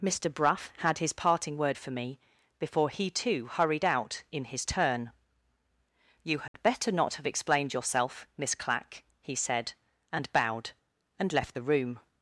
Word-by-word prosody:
Mister 185 -3 +1
Bruff 150 -1 +2
had 160 -2 +2
his 160 -3 0
parting 170 -3 +2
word 145 -2 +1
for 135 - -10
me, 125 +1 -6 0.4
before 155 -1 +1
he 195 +2 -2
too 200 - 0
hurried 155 +4 +2
out, 180 - +1
in 145 -4 -4
his 125 +1 -4
turn. 120 -2 +1 1.1
"You 155 -2 0
had - - -13
better 230 +1 +3
not 180 - +2
have - - -6
explained 140 -3 +2
yourself, 125 0 0
Miss - - +1
Clack," - - -3 0.2
he - - -7
said, - - 0 0.4
and - - -4
bowed, 115 0 +2 0.5
and 195 -1 0
left - - 0
the 130 - -6
room. 130 -3 +1
150 Hz, 160 wpm, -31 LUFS, 130-170 Hz, 1.1 s, better